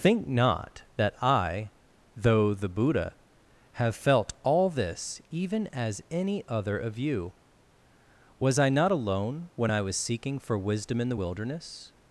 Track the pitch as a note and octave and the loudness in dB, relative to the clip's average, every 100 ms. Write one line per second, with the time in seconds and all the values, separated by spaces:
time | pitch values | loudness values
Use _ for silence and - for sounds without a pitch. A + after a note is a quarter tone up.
0 | F#3 A3+ - B2 B2 E2 - - - - | 4 4 2 2 4 2 -4 -18 -12 0
1 | G#2 - B2+ C3 F2 F#2 G#2+ _ _ _ | 0 2 2 2 0 -4 -8 _ _ _
2 | _ - A2+ A2 G#2 G2+ G2+ F#2 C3 A#2+ | _ 0 4 6 4 0 -4 0 2 2
3 | E2+ - _ _ _ _ _ - A#2+ - | -2 -10 _ _ _ _ _ -2 -2 0
4 | - C3 G2+ - C3 D#3+ F#3+ D3 F2+ E2+ | 4 4 2 -4 0 2 2 0 -4 -4
5 | - - _ E3 F#3 A3 G#3 C#3 A2+ G2+ | -10 -12 _ -6 -4 -4 -4 -4 -4 -6
6 | - E3 F#3+ G3+ - A2+ G2+ G2+ A2+ A2 | -6 -4 -2 -4 -4 -4 -2 -4 -4 -4
7 | C#3+ A#2+ F2 - _ _ _ _ _ _ | -4 -2 -4 -12 _ _ _ _ _ _
8 | _ _ - _ C3 C3+ C3+ C3+ F3+ F3 | _ _ -20 _ 2 4 4 4 2 2
9 | G#2 F#2+ G#2+ D3+ E3+ - A2+ G#2+ G2 F#2 | 0 0 -2 -6 -10 -2 0 0 0 -4
10 | - A#2 C3+ C#3 - G#2+ G2 G#2 - A#2+ | -4 -4 -4 -6 -4 -2 0 -2 -2 -2
11 | B2 A#2+ F2+ F#2 A2+ D#3+ - - - _ | -2 -2 -4 -4 -6 -8 -12 -18 -20 _
12 | _ | _